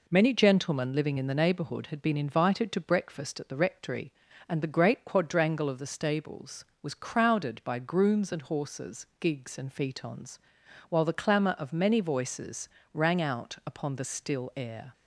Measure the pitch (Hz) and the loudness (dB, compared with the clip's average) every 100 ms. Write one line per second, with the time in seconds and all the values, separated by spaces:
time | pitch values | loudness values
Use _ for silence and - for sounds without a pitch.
0 | _ 180 240 240 208 190 - 139 127 139 | _ 6 6 6 6 6 4 -2 0 0
1 | 147 139 131 139 165 185 156 120 123 147 | 0 0 0 2 2 2 -2 -6 -6 -4
2 | 156 147 147 160 180 196 226 190 - 175 | -2 0 0 4 4 2 -2 -4 0 0
3 | - - 131 - - 135 175 - - 120 | 0 -10 -10 -10 -8 -2 -2 -2 -8 -8
4 | - _ _ - - 165 156 151 180 269 | -8 _ _ -20 -4 -4 0 4 4 2
5 | - 196 160 175 160 156 147 131 143 - | 0 0 2 2 2 0 -2 -4 -10 -4
6 | 156 151 - - 139 - - _ 151 - | -2 -2 -6 -14 -14 -18 -20 _ -12 -10
7 | - 233 233 220 143 113 - 123 127 170 | -2 2 4 2 -2 -6 -6 -6 -2 2
8 | 202 214 190 170 135 151 143 - 123 - | 4 2 0 -6 -4 -4 -4 -8 -12 -12
9 | - _ 175 143 127 - 135 - 135 - | -18 _ -2 -2 -10 -10 -10 -4 -4 -4
10 | 117 123 135 - _ _ _ - - 165 | -12 -12 -14 -18 _ _ _ -20 -2 0
11 | 160 160 - 202 196 - 147 160 196 226 | 2 0 2 4 2 0 -6 0 2 2
12 | 170 131 127 - 127 - - _ _ 156 | 2 -2 -2 -8 -10 -12 -14 _ _ 0
13 | 160 180 151 120 - - - - 147 135 | 2 2 0 -4 -8 -12 -12 -6 -6 -4
14 | 135 - - 139 123 - 120 110 127 _ | -6 -8 -4 -4 -4 -8 -8 -10 -14 _